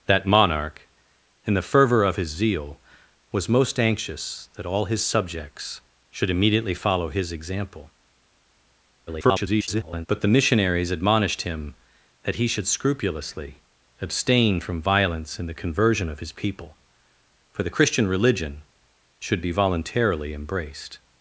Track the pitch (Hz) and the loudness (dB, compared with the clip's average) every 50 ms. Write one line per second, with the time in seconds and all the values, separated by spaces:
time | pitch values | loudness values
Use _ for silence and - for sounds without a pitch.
0 | _ - 98 95 92 98 104 107 104 90 78 76 76 76 - - - _ _ _ | _ 4 2 2 4 6 6 8 8 6 4 0 -2 -4 -8 -14 -20 _ _ _
1 | _ _ _ _ _ _ _ _ _ - 101 95 - - - 139 139 120 120 113 | _ _ _ _ _ _ _ _ _ 0 0 0 0 4 4 4 6 6 6 4
2 | 101 95 87 104 90 78 76 82 107 113 98 80 73 73 76 _ _ _ - - | 4 4 2 0 -4 -4 -2 0 0 0 0 -2 -4 -8 -12 _ _ _ -20 -20
3 | _ _ _ _ _ _ - 101 87 - 113 131 135 - - - 117 113 110 104 | _ _ _ _ _ _ -4 -2 0 2 4 4 4 2 0 0 2 2 0 0
4 | - - 80 - - - - - - _ _ - 87 87 92 104 104 92 110 104 | -4 -8 -8 -10 -10 -10 -10 -12 -14 _ _ -12 -6 -2 -2 -2 0 0 -2 -2
5 | - - - 113 95 87 85 82 76 71 _ - - - - - _ _ _ _ | -2 0 0 0 0 0 -8 -10 -10 -12 _ -14 -12 -12 -12 -14 _ _ _ _
6 | _ _ - - 104 92 90 87 104 110 104 110 113 98 90 - - 104 95 90 | _ _ -6 -4 -2 0 2 4 4 4 4 2 0 -2 -6 -2 0 0 0 0
7 | 85 80 73 98 92 82 85 78 78 85 92 98 101 95 - 80 73 71 _ _ | -2 -2 -2 -4 -4 -4 -6 -10 -8 -6 -6 -6 -6 -6 -10 -18 -18 -18 _ _
8 | _ _ _ _ _ _ _ _ _ _ _ _ _ _ _ _ _ _ _ _ | _ _ _ _ _ _ _ _ _ _ _ _ _ _ _ _ _ _ _ _
9 | _ - 82 80 - 123 107 92 104 87 104 110 - - 104 110 - - - 85 | _ -10 -10 -6 -4 -4 -2 -2 -2 -2 -2 -2 -2 -2 -6 -6 -6 -6 -8 -8
10 | 82 - 104 - - 101 104 - - - 127 107 98 92 90 87 87 85 92 80 | -4 -4 -4 -2 2 2 2 2 2 2 2 2 2 2 0 0 0 -2 -4 -2
11 | 90 104 107 110 101 87 - - - 92 80 78 76 71 - _ _ _ _ _ | 0 2 2 2 2 0 -2 -6 -6 -6 -6 -6 -8 -10 -12 _ _ _ _ _
12 | _ _ _ _ _ - 92 90 120 120 - - 95 - - - - 139 143 139 | _ _ _ _ _ -6 -2 -2 -2 -2 -2 -4 -2 -4 -4 -2 -2 -2 -2 0
13 | - 92 78 78 76 - - 80 73 67 67 - _ _ _ _ _ _ _ _ | -2 -4 -4 -4 -8 -8 -10 -10 -10 -10 -14 -18 _ _ _ _ _ _ _ _
14 | 98 85 - - - - 127 123 117 107 95 85 - - 90 82 80 98 98 101 | -8 -6 -6 -4 2 4 4 6 6 4 4 2 0 -2 -6 -2 2 4 4 4
15 | 98 90 82 80 78 - - - 87 82 80 - - 87 78 92 107 113 113 104 | 4 2 0 -4 -6 -10 -8 -8 -8 -8 -6 -6 -6 -4 0 4 4 4 4 2
16 | 90 80 78 78 85 82 - - - 101 95 - 85 80 - _ _ _ _ _ | -2 -4 -4 -8 -10 -12 -8 -4 -4 -4 -4 -6 -14 -16 -18 _ _ _ _ _
17 | _ _ _ _ _ _ _ _ _ _ _ - 92 90 - - 151 143 - - | _ _ _ _ _ _ _ _ _ _ _ -4 -4 -2 2 2 2 2 4 2
18 | 110 95 92 92 107 127 123 - 80 71 71 73 - _ _ _ _ _ _ _ | 2 2 4 4 4 4 2 2 -4 -6 -8 -10 -16 _ _ _ _ _ _ _
19 | _ _ _ _ - - 110 85 85 87 85 98 101 95 90 82 80 - - 123 | _ _ _ _ -4 -2 -2 0 0 0 2 4 4 4 2 0 -2 -2 0 2
20 | 120 107 87 76 76 73 76 73 76 76 95 92 78 71 71 - - - - - | 2 2 2 0 -2 -6 -6 -8 -6 -4 -4 -4 -4 -6 -12 -14 -16 -16 -18 -20
21 | _ _ _ _ | _ _ _ _